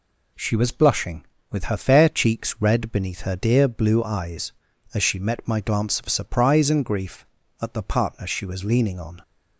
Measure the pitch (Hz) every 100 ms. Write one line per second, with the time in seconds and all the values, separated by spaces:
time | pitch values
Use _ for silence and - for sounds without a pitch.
0 | _ _ _ - - 107 120 - 151 -
1 | - 80 _ _ _ 101 - 107 - 139
2 | 160 - 113 113 - - 104 117 117 104
3 | 95 90 - 92 113 127 139 113 107 110
4 | 107 101 87 82 - _ _ _ _ 104
5 | - 92 101 120 - 110 101 104 104 -
6 | - - 98 - 127 156 143 156 120 101
7 | 95 - _ _ _ _ 113 110 - 120
8 | 101 - 92 - 92 92 101 123 110 90
9 | 82 90 _ _ _